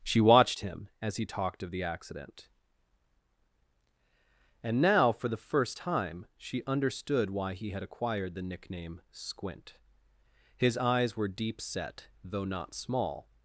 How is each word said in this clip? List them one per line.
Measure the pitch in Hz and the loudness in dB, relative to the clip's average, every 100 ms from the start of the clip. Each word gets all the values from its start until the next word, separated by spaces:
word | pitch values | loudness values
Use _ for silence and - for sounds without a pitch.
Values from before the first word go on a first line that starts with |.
She | - 117 | 2 6
watched | 110 123 120 - | 10 10 10 2
him | 98 82 101 _ | -6 -8 -14 _
as | 110 - | -6 -4
he | |
talked | 107 - 92 - | -6 -2 -4 -4
of | 90 | -8
the | 90 | -4
accident. | 87 82 - - 69 - - _ _ _ _ _ _ _ _ _ _ _ _ _ _ _ _ _ _ _ _ _ | -4 -6 -10 -12 -12 -18 -20 _ _ _ _ _ _ _ _ _ _ _ _ _ _ _ _ _ _ _ _ _
And | 117 117 | -2 2
now | 175 202 123 | 4 6 4
for | 110 120 | 2 -4
the | 110 | -4
first | - 151 123 - | 0 0 0 -4
time | 175 160 90 87 - _ | -4 -2 -4 -8 -14 _
she | - 127 135 | -8 -6 -2
understood | 139 135 - - 139 101 | 0 -2 -4 -2 0 0
why | 98 95 | -2 -4
he | 98 107 | -6 -8
had | 101 | -8
acquired | 92 - 120 107 92 | -10 -6 -4 -2 -4
the | 87 | -6
nickname | 92 90 - 90 85 85 _ | -8 -8 -10 -10 -10 -14 _
Squint. | - - - 98 - - - _ _ _ _ _ _ _ _ | -14 -14 -8 -10 -10 -18 -20 _ _ _ _ _ _ _ _
His | 123 117 | 0 2
eyes | 123 123 120 113 | 2 4 2 0
were | 101 | -4
deep | 95 113 - | -2 -4 -4
set, | - 98 80 - - _ | -8 -6 -8 -10 -20 _
though | 95 101 95 | -8 -4 -4
not | 92 78 | -4 -6
small. | - - 127 90 69 - _ | -10 -4 -2 -2 -4 -14 _